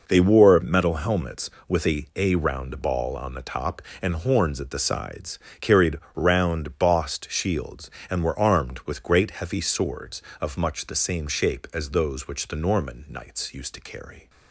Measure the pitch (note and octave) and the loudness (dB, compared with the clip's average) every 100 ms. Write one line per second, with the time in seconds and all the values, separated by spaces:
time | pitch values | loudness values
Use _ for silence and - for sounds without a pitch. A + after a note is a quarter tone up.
0 | - F#2 F#2 A2 G2+ E2+ C2 F2+ E2+ D#2 | 4 4 8 10 10 10 4 2 2 0
1 | F2 G2+ B1 - - - - F2 F2 D2 | -2 -4 -4 -10 -14 -14 -4 0 0 -2
2 | C#2+ - G2 F2+ D2+ C2 C2 C2 C#2+ B1+ | -6 -2 0 2 0 -4 -8 -6 -4 -2
3 | B1 C2+ C2 B1+ - B1+ D2 - - - | -4 -6 -8 -10 -8 -6 -6 -8 -18 -8
4 | F#2+ E2 B2 B2+ E2 C2+ B1+ C#2+ - - | -4 -2 2 2 2 -2 -8 -6 -4 -4
5 | G1+ G1+ - - - - - G2+ E2+ D2+ | -6 -12 -14 -16 -20 -10 4 6 6 0
6 | - - E2+ F2+ F2 E2 D2+ - F2 E2+ | -12 -2 2 4 2 0 -6 0 2 4
7 | D#2+ - - - G2 D#2 - - - - | 0 -10 -8 -6 -2 -4 -6 -14 -18 -18
8 | - F2+ E2 D#2 G#2+ F2 B1+ C2 - D2 | -6 -2 -2 2 4 4 2 -8 -8 -8
9 | - F2 G#2+ - F#2 G2 - - E2+ B1+ | 2 4 4 -4 -6 -4 -4 -2 -4 -4
10 | B1+ - - - D2+ C#2+ E2+ - - D#2 | -12 -16 -16 -8 -8 -2 -4 -4 -8 -6
11 | - F2 D2 - F2+ C#2 - E2 D2 D#2 | -4 -4 -6 -2 -2 -2 -8 -8 -2 -2
12 | D2+ C2 - C#2 - D#2 E2+ G#2 C#2 B1 | -2 -4 -10 -10 -8 -4 0 0 -2 -12
13 | C2+ B1 A1+ - - C2+ C#2 - - - | -14 -16 -12 -12 -10 -10 -12 -14 -16 -16
14 | - - _ _ _ | -16 -20 _ _ _